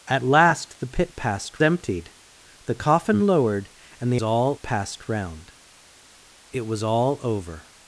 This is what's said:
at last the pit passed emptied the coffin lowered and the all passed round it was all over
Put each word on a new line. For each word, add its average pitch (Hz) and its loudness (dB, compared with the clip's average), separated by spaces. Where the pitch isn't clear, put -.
at 135 0
last 151 2
the 131 -6
pit 165 -2
passed - -4
emptied 151 0
the 120 -4
coffin 202 2
lowered 117 2
and 120 0
the 123 0
all 117 0
passed - -8
round 90 -6
it 120 -6
was 110 -4
all 117 2
over 92 -6